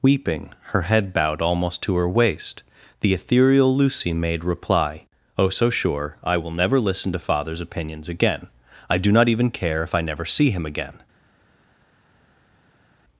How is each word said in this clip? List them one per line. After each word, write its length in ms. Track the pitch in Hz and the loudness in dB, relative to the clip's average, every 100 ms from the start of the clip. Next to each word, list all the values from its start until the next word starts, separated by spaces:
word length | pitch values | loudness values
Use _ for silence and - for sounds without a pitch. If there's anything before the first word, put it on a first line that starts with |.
Weeping, 480 | 135 139 90 80 82 - - | 4 2 -2 -4 -8 -20 -2
her 120 | 98 | -2
head 300 | 82 110 98 | 2 0 2
bowed 300 | 85 78 78 | 0 0 0
almost 400 | 85 87 87 - | 0 0 -2 -4
to 120 | - | -2
her 140 | 90 87 | 0 0
waist, 540 | 101 117 78 - - _ _ - _ | 2 0 0 -8 -10 _ _ -20 _
the 120 | 101 | 0
ethereal 640 | 92 - 123 131 135 131 | 0 2 4 6 4 2
Lucy 380 | 135 139 - 87 | 2 0 0 -4
made 300 | 82 82 82 | -2 -2 -2
reply: 640 | 87 85 - 90 76 80 _ _ _ - | -4 -4 0 2 2 -6 _ _ _ 0
"Oh, 120 | 95 | 0
so 200 | - 120 | 2 0
sure! 460 | - 92 73 73 - | 0 -2 -2 -6 -6
I 140 | - 90 | -2 -2
will 140 | 82 | -2
never 280 | 82 92 131 | -2 2 2
listen 320 | 104 92 98 | 0 -2 -4
to 80 | 85 | -4
father's 400 | - 76 76 82 | -2 -4 -2 -8
opinions 480 | 85 87 78 78 78 | -6 -6 -8 -8 -10
again. 380 | 85 113 73 - _ _ - - | 0 0 0 -10 _ _ -20 -4
I 60 | 90 | 0
do 160 | 98 | 4
not 160 | 110 120 | 4 4
even 220 | 113 120 | 2 0
care 340 | - 87 80 | -2 -4 -2
if 100 | 80 | -2
I 60 | 87 | -2
never 240 | 80 78 | -2 -6
see 280 | 82 - 147 | -4 0 2
him 120 | 90 | 0
again!" 380 | 78 76 71 - _ _ _ _ _ _ _ _ _ _ _ _ _ _ _ _ _ _ _ _ _ | -4 -6 -10 -14 _ _ _ _ _ _ _ _ _ _ _ _ _ _ _ _ _ _ _ _ _